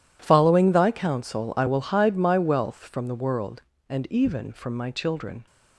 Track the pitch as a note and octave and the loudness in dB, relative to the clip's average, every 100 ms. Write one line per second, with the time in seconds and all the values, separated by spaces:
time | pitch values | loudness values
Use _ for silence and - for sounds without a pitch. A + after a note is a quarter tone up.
0 | _ _ - D#3 D#3+ F3 F#3+ F3 F#3+ - | _ _ 4 6 6 6 6 4 2 0
1 | F3+ C3 - A2 A2+ A#2 C3 C3+ C3+ G3 | -4 -4 -4 -6 -4 -2 0 -2 -2 0
2 | G#3+ F#3+ F3+ F#3 E3 C#3 A2+ - - C3+ | 0 2 0 2 2 0 -2 -8 -10 -8
3 | B2 A#2+ C3 B2+ G#2 A#2+ _ _ _ C3+ | -6 -4 -2 -2 -6 -10 _ _ _ -8
4 | C3 A#3 C4 C#3 A2 - B2+ A#2+ B2 - | -4 -2 0 -2 -8 -10 -8 -6 -6 -4
5 | E3 D#3+ G#2+ A#2 - _ _ | -4 -4 -8 -12 -18 _ _